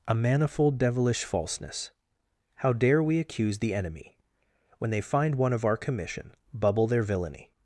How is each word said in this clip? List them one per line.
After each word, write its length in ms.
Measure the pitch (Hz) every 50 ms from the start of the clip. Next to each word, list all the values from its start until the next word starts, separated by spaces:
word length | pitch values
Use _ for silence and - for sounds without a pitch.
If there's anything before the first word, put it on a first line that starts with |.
| _
A 80 | - 117
manifold 640 | 113 117 120 131 143 156 143 - - 151 147 139 123
devilish 440 | 127 123 120 127 123 123 117 - -
falseness. 680 | - - 90 80 76 - - - 78 - - - - _ _ _ _ _ _ _ _ _ _ _ _ _
How 180 | - - 131 120
dare 300 | 110 123 123 143 156 160
we 160 | 156 160 165
accuse 400 | 156 - - - 110 107 101 104
the 140 | 117 110 98
enemy, 440 | 101 95 82 78 76 - - _ _ _ _ _ _ _ _ _ _ _ _ _ _
when 100 | - 113
they 100 | 110 107
find 360 | 101 - - 139 151 156 147
one 180 | 127 131 127 123
of 100 | 113 113
our 140 | 107 110
commission 540 | - - - 131 104 82 - - - - - - _ _ _ -
bubble 340 | 110 107 104 101 113 113
their 160 | 113 120 120 107
villainy? 480 | 101 101 90 87 78 71 - - _ _ _ _